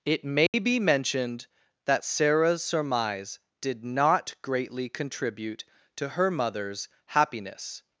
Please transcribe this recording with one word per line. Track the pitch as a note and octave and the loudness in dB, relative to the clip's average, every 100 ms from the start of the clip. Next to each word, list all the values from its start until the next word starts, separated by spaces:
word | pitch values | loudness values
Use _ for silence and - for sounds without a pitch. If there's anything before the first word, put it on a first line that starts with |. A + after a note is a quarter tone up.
It | - D3+ | 0 0
may | C#3+ C#3+ E3 A#3 | 0 2 4 4
be | G#3 B3 | 2 2
mentioned | F#3+ C#3 C3 C3+ B2 A#2+ - _ _ _ | 4 2 2 -2 -2 -6 -12 _ _ _
that | - C3+ | 0 0
Sarah's | - - D3 D#3 E3 E3+ | 0 2 4 4 4 2
surmise | - D#3+ D3 A#2+ A2 G2 G2 - _ _ | 0 -2 0 0 -2 -4 -10 -16 _ _
did | C3+ A#2 | -6 -4
not | A#2+ B2+ D3 F3 - - | -4 2 4 4 0 -12
greatly | - C3 B2+ B2 B2+ | -4 -2 -2 -6 -8
contribute | - C#3+ - B2 A2 A2 G#2+ - _ _ | -6 -6 -2 -4 -4 -8 -8 -14 _ _
to | - C#3 | -8 -6
her | - F#3+ | 0 0
mother's | E3 A#2 G#2 G2+ G2+ - _ _ | 2 -2 -2 -6 -8 -12 _ _
happiness. | D3 D3+ A#2 F#2+ - - - _ _ | 2 4 0 -10 -12 -14 -14 _ _